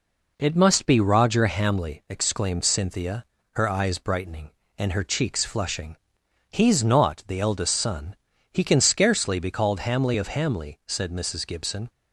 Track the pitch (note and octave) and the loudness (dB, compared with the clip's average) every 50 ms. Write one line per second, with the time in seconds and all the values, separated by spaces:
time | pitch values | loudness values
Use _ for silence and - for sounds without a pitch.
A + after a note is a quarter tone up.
0 | _ _ _ _ _ _ _ _ C#3+ D3 D#3+ E3+ F#3 F#3+ F#3 - - - C#3 A2+ | _ _ _ _ _ _ _ _ -2 0 4 6 6 6 4 2 4 4 4 6
1 | G2+ F#2+ G2+ A2 A#2+ A#2 A2 A#2 A2+ G2+ - F#2+ G#2 G#2 G2+ F#2+ E2+ D#2 D2+ - | 6 6 6 4 4 4 4 2 2 2 2 0 0 0 0 0 -2 -4 -8 -12
2 | _ _ G2 - - - - - G#2+ F#2+ F2+ F2 - - - - G2 F2+ - F#2+ | _ _ -8 -4 -4 -4 -2 -2 -2 -2 -2 0 0 0 0 0 -2 -4 -4 -4
3 | F2 F2 G2 B2 - _ _ _ _ _ _ - A2 G#2+ F#2+ F#2+ G2 F#2+ F2+ - | -4 -4 -6 -6 -10 _ _ _ _ _ _ -2 0 0 0 0 0 -2 -2 -4
4 | _ - F#2 F2+ F#2+ F2 D#2+ D#2 D2+ D2+ _ _ _ _ _ - A2 G2+ F2 G2+ | _ -2 -2 -2 -4 -8 -12 -12 -14 -16 _ _ _ _ _ -4 -4 -2 -2 -2
5 | F#2 - - - C3+ - - - - - - A#2 F#2 - - - D#2 D#2+ D#2+ _ | -2 -4 -2 -2 -2 -2 -2 -6 -6 -4 -4 -4 -4 -4 -6 -8 -10 -14 -16 _
6 | _ _ _ _ _ _ _ _ _ _ - - A3 A#3+ A3 C#3 A2+ A2+ A#2 D3 | _ _ _ _ _ _ _ _ _ _ 0 2 4 4 4 2 2 4 4 4
7 | B2+ D#2 - - _ - F#2+ F#2 G2+ A2 G#2 F2+ F2 - - - - A#2 F2+ D2+ | 4 2 -2 -8 _ -8 -4 -2 -2 -2 -2 -2 -2 -2 -2 -2 -2 -4 -4 -6
8 | C#2+ F2 - _ _ _ _ _ _ _ - - F3+ - E3+ C3+ - - - - | -8 -12 -14 _ _ _ _ _ _ _ -2 -2 2 4 4 4 4 2 2 4
9 | F3+ A#3+ A3 - - - F#2+ F#2 E2+ F#2 - - G#2+ G#2 G#2 F2+ - A#2+ A#2+ C3 | 2 2 2 0 -2 -2 -4 -2 -4 -4 -2 0 0 0 0 -2 -2 -2 0 0
10 | C3+ B2+ A#2+ G#2 G2 - - C#3 D#3+ D#3 A#2 E2+ D2+ D2 D2+ _ _ - - - | 0 0 0 -2 -4 -4 -4 -4 -2 -2 -2 -4 -6 -10 -14 _ _ -8 -6 -6
11 | F#2+ E2+ F2 F2 E2+ - - F2+ - - F2 E2 - - - G2 A2+ A#2+ _ _ | -4 -6 -4 -6 -6 -6 -6 -8 -8 -8 -10 -8 -8 -8 -6 -8 -10 -12 _ _
12 | _ _ | _ _